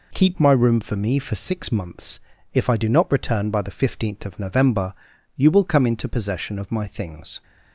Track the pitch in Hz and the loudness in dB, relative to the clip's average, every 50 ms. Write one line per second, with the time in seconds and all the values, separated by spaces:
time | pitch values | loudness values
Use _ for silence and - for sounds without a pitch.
0 | _ _ - - 185 190 185 - 147 143 139 123 120 123 117 113 - - 107 98 | _ _ 0 2 2 2 2 4 4 4 6 6 4 4 2 2 0 -2 -4 -2
1 | 101 110 135 143 - - - - - - 185 - - - 120 104 90 87 - - | -2 0 -2 -2 -2 -4 -4 -2 -2 -2 -4 -4 -2 -2 -2 -2 -4 -6 -14 -10
2 | - - - - - _ - _ - - - 135 - - 120 107 110 107 117 151 | -8 -8 -8 -8 -12 _ -20 _ -20 -2 -2 0 2 2 0 0 2 2 2 2
3 | 190 - 147 131 - - 120 104 101 107 101 104 95 101 - - 135 123 - - | 2 2 0 -2 0 0 -2 0 0 -2 -2 -2 -4 -4 -4 -2 -2 -2 -2 -4
4 | 113 107 101 _ - 101 - - 101 95 92 131 139 135 110 101 92 92 - - | -4 -4 -4 _ -10 -10 -8 -8 -10 -2 2 2 2 4 2 0 -2 -4 -8 -14
5 | - _ _ _ _ _ _ - 131 151 160 202 185 - - 143 127 120 113 110 | -20 _ _ _ _ _ _ 2 2 4 4 4 2 4 2 2 2 2 0 -2
6 | - 117 - 123 98 101 92 87 - - 104 98 98 - 117 110 107 101 - - | -4 -4 -2 -2 -2 -2 -4 -4 -6 -6 -6 -6 -4 -4 -4 -4 -4 -4 -6 -8
7 | 98 82 78 80 - - - - _ _ _ _ _ _ | -10 -10 -10 -14 -14 -14 -14 -14 _ _ _ _ _ _